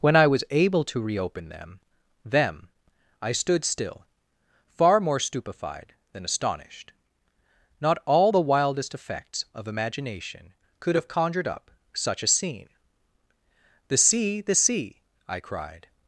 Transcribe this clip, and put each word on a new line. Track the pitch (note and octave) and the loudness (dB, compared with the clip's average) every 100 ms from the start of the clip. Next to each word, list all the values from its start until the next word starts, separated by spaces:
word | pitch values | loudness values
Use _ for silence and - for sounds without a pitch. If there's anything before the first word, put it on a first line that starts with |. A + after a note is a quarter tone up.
When | D3 | 6
I | D#3+ | 6
was | D3+ C3+ - | 6 4 0
able | D3 F#3+ F#3 | 2 2 2
to | C#3+ B2 | -2 -4
reopen | A2 G#2 F#2 - D#2+ | -4 -4 -4 -8 -14
them | E2 E2 F#2+ _ _ _ _ | -16 -18 -20 _ _ _ _
them, | A2+ C3+ A#2+ D#2+ - _ _ _ _ _ | -2 0 0 -4 -20 _ _ _ _ _
I | A2 | -4
stood | - - F3 | -2 0 0
still, | - - G2+ - _ _ _ _ _ _ _ | 0 -4 -6 -8 _ _ _ _ _ _ _
far | - E3 G#3+ | 4 6 6
more | F3 C#3 | 2 -2
stupefied | - C3+ - - D#2+ D2 - _ _ | -2 -6 -10 -10 -10 -10 -18 _ _
than | G2 | -14
astonished. | F2 - B2 D#2+ - - - _ _ _ _ _ _ _ _ _ | -6 -4 -2 -4 -12 -20 -20 _ _ _ _ _ _ _ _ _
Not | D3+ E3 | 0 0
all | - D3+ G3+ | 4 4 6
the | F#3+ D3+ | 4 4
wildest | C#3 C#3+ C#3 C3+ | 2 2 -2 -6
effects | C#3 - - - - - | -10 -10 -10 -8 -10 -10
of | - G#2+ | -10 -6
imagination | G#2+ A2+ B2+ C3+ F#2+ - - E2 _ _ _ | -4 -4 -4 -8 -10 -12 -16 -20 _ _ _
could | - | 0
have | E3 - | 0 0
conjured | F3 E3 F3 C3 | -2 0 -2 -6
up | D#2 _ _ _ | -8 _ _ _
such | - - G2 | -6 -4 -2
a | G#2+ | 0
scene! | - F#3 A#2 - _ _ _ _ _ _ _ _ _ _ _ _ | 0 -2 -10 -18 _ _ _ _ _ _ _ _ _ _ _ _
"The | C3+ | 2
sea | - A3+ G#3 G#3 | 4 2 0 -2
the | G3+ | 0
sea," | F#3 - A#3 G#2+ - _ _ - | 2 2 0 -6 -14 _ _ -10
I | F2+ | -10
cried. | - F#2 D2+ D#2+ - _ | -8 -10 -10 -14 -20 _